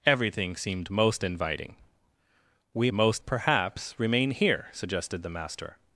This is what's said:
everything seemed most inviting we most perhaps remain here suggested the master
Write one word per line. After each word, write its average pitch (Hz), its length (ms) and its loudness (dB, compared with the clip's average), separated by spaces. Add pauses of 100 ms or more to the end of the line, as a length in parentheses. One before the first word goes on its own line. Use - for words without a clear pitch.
everything 110 520 2
seemed 92 340 -6
most 107 340 2
inviting 82 520 -4 (960)
we 117 160 2
most 110 360 4
perhaps 120 720 0
remain 120 300 2
here 151 420 0
suggested 90 500 -4
the 87 60 -8
master 82 480 -10 (200)